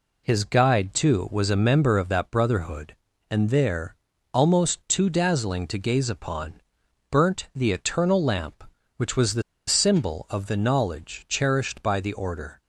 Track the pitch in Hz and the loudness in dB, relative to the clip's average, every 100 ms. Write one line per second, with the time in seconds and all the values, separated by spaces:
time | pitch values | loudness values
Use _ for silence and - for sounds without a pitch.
0 | _ _ - 110 101 123 131 117 95 - | _ _ -2 -2 2 4 4 2 0 0
1 | 160 104 92 104 98 101 110 143 135 101 | 2 2 0 -2 0 2 4 4 4 2
2 | 90 92 - 113 117 110 82 76 76 - | 2 -2 0 0 0 0 -2 -12 -14 -20
3 | _ _ _ 107 107 139 127 85 87 _ | _ _ _ -2 2 2 2 -2 -8 _
4 | _ _ _ 123 156 175 170 - _ - | _ _ _ 2 4 4 0 -4 _ -2
5 | 196 165 180 156 107 90 87 101 117 127 | 0 0 0 0 -2 -4 -4 -4 -2 -2
6 | 123 101 - 80 82 - _ _ _ _ | -2 -6 -8 -8 -8 -14 _ _ _ _
7 | _ 139 175 190 - 131 120 90 - - | _ 2 2 0 -10 -2 -2 0 -2 0
8 | 175 190 143 95 76 _ - _ _ - | 2 2 2 -2 -6 _ -20 _ _ -6
9 | 123 - 117 110 - _ - - 202 196 | -4 0 0 0 -6 _ -4 0 2 2
10 | 98 80 - 104 101 104 110 139 101 76 | 0 -6 -8 -8 -4 -2 0 0 -2 -6
11 | - - _ - 139 135 127 - 110 98 | -12 -20 _ -2 0 0 -2 -4 -2 -2
12 | 101 - 92 85 73 - | -2 -4 -6 -6 -10 -14